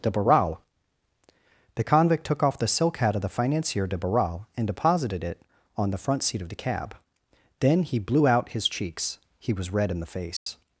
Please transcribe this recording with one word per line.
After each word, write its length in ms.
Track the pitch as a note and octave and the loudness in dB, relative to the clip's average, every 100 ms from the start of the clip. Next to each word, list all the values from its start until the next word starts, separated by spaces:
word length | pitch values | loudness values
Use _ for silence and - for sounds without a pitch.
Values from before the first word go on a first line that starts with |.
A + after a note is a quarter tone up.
De 100 | A2+ | 0
Barral 500 | G#2 G2+ C#3+ F2 - _ _ _ _ _ _ _ _ _ _ _ | 0 4 4 4 -6 _ _ _ _ _ _ _ _ _ _ _
the 100 | - | -6
convict 400 | A2 D#3 E3 D#3+ | 4 6 6 2
took 180 | - D3 | 0 2
off 140 | C#3+ - | 2 2
the 100 | A2+ | -2
silk 300 | - E3 - | 0 0 2
hat 180 | A2+ | 0
of 60 | G#2 | 2
the 80 | - | -2
financier 580 | - B2+ D#3 D#3 G#2 F#2+ | -2 -2 -2 -2 -2 -2
de 100 | F#2 | -2
Barral 480 | F#2 A#2 F2 F2 G#2+ - | 0 0 0 -4 -10 -4
and 100 | G#2+ | -4
deposited 560 | F#2+ D#3+ F3 B2+ F#2 | 0 0 0 -2 -4
it 180 | E2+ E2+ _ _ _ - | -6 -8 _ _ _ -4
on 140 | G2+ | -2
the 60 | F#2+ | -2
front 240 | - C3+ | -2 -2
seat 200 | - G2+ | -2 -6
of 80 | F2 | -8
the 60 | |
cab. 400 | - B2+ G2 - - _ _ _ _ _ _ | -8 -6 -6 -8 -14 _ _ _ _ _ _
Then 220 | C3 E3+ | 2 4
he 140 | E3 A#2+ | 2 -2
blew 300 | G2 C3+ C#3+ | 0 2 4
out 220 | A#2+ - | 4 0
his 180 | A2+ - | -4 -4
cheeks. 520 | - F#2 - - - _ _ | -4 -8 -6 -8 -8 _ _
He 140 | - | -4
was 180 | G2 F2+ | -4 -2
red 180 | G2+ G2+ | 0 0
in 120 | F2 | -2
the 40 | |
face. 520 | E2 F#2 F2 - - - _ _ | -6 -8 -8 -10 -12 -16 _ _